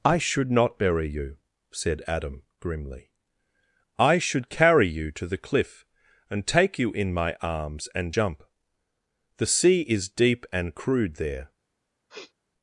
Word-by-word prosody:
"I 170 - +5
should 140 -4 0
not 120 -1 +2
bury 80 -3 +1
you," 75 -1 -8 0.3
said - - -3
Adam, 70 +1 -6 0.2
grimly. 75 -6 -9 0.9
"I 165 - +6
should 140 -6 -1
carry 160 - +6
you 80 -2 -6
to - - -9
the - - -4
cliff - - -3 0.4
and 100 -1 -6
take 180 +1 +3
you 120 -4 0
in 100 -3 -3
my 85 -1 -2
arms 75 -2 -6
and 85 -3 -4
jump. 95 -4 -2 1.0
The - - -1
sea 180 0 +6
is 105 -8 -2
deep 120 +4 +2
and 85 -3 -3
crude 115 -11 -1
there." 70 -1 -7
90 Hz, 145 wpm, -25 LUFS, 80-125 Hz, 1.0 s, I